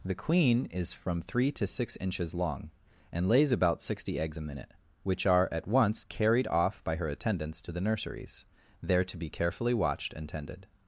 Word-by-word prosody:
The 95 0 -3
queen 130 - +3
is 90 0 -2
from 85 -2 -4
three 125 - 0
to - - -2
six 120 -3 +2
inches 90 -3 -3
long, 85 -5 -3 0.4
and 85 +2 -1
lays 135 +5 +6
about 90 -8 +2
sixty - - 0
eggs 80 0 -3
a - - -6
minute, 70 -4 -9 0.3
which 95 +1 0
are 90 0 +5
at 80 0 -4
once 110 -1 +3
carried 115 +4 +2
off 85 +4 +1
by 80 - 0
her 80 -2 -3
attendants 80 -1 -3
to 85 - -8
the 90 - -4
nurseries, 110 +2 -4 0.4
there 90 0 +3
to 90 0 -7
be 80 -2 -6
carefully 115 +11 -1
watched 115 - -1
and 80 -1 -9
tended. 90 +5 -9
90 Hz, 195 wpm, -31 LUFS, 85-110 Hz, 0.4 s, lays